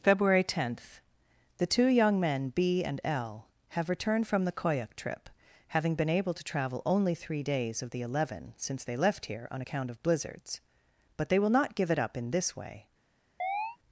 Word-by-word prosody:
February 195 -1 +7
tenth: 120 -9 -4 0.6
The 175 - +2
two 245 +7 +5
young 220 -6 +6
men, 140 -6 0
B. 180 +6 +2
and 140 -4 -4
L, 115 -7 -3 0.2
have 170 -1 -3
returned 220 +5 +1
from 200 -3 +2
the 180 - 0
Koyuk 145 -11 -2
trip, - - -8 0.4
having 165 0 +1
been 160 -1 0
able 180 +1 +2
to 170 -1 -11
travel 130 -4 -3
only 185 -2 +4
three 155 -2 -5
days 125 -5 -1
of 125 - -9
the 125 - -5
eleven 125 -1 -3
since 135 -2 -4
they 120 -1 -5
left 195 +7 +2
here 110 +3 -8
on 130 - -6
account 130 0 -5
of 120 -1 -14
blizzards, 165 -3 -1 0.6
but 155 - -3
they 185 - +5
will 210 +1 +4
not 255 -1 +4
give 190 -6 0
it 160 - +3
up 145 - -2
in 120 -1 -5
this 180 0 +1
way. - - -13
160 Hz, 190 wpm, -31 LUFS, 130-185 Hz, 0.6 s, February